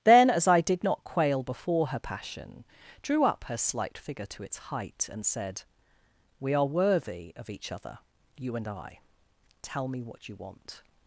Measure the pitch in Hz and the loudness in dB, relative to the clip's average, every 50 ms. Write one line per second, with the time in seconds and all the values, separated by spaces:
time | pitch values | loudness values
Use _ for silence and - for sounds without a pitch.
0 | _ 214 233 247 254 262 143 160 - 190 180 170 165 - 185 180 - 196 - - | _ 10 10 10 10 8 4 4 6 6 6 6 6 2 0 0 0 -2 -2 -2
1 | _ - - 180 160 143 139 135 127 131 120 - - 185 170 165 156 127 - 113 | _ -4 0 2 2 2 2 0 -2 -6 -8 -6 -4 -2 0 0 0 0 -2 -8
2 | - - 95 104 - - - - - - - - - _ - - - - - - | -6 -8 -10 -10 -10 -12 -14 -14 -14 -16 -16 -20 -20 _ -20 -20 -20 -20 -20 -14
3 | - - 285 311 294 208 - - - - 123 117 - - - 120 101 - - - | -4 0 2 4 4 2 2 -2 -6 -6 -4 -4 -4 -4 -2 -4 -4 -4 -6 -12
4 | - - 139 - 101 - - - 101 - - - - - 151 127 104 - _ - | -12 -10 -10 -10 -10 -12 -10 -12 -10 -10 -10 -12 -10 -8 -6 -6 -6 -8 _ -8
5 | - - - 110 101 - - 120 101 95 95 - - _ _ _ _ _ _ _ | -8 -6 -6 -6 -6 -4 -4 -4 -6 -6 -8 -10 -16 _ _ _ _ _ _ _
6 | _ _ _ _ _ _ _ _ 135 135 143 143 143 139 147 175 185 202 196 165 | _ _ _ _ _ _ _ _ -2 0 2 2 2 2 2 0 2 2 2 0
7 | - - 90 87 85 87 - - - - 104 - - - - - - - - - | 0 -4 -10 -10 -12 -14 -14 -14 -12 -10 -10 -10 -8 -10 -10 -10 -10 -14 -16 -16
8 | _ _ _ _ _ _ _ - 127 123 117 117 110 107 104 90 62 - - - | _ _ _ _ _ _ _ -10 -8 -6 -4 -4 -4 -6 -8 -8 -10 -14 -16 -20
9 | _ _ _ _ _ _ _ _ _ _ _ _ - - - 143 131 131 131 127 | _ _ _ _ _ _ _ _ _ _ _ _ -16 -8 -6 -4 -4 -4 -6 -6
10 | 120 117 - - - - 104 95 95 95 92 - _ - - - _ _ _ _ | -8 -10 -14 -16 -16 -16 -14 -12 -12 -14 -14 -16 _ -20 -20 -20 _ _ _ _
11 | _ | _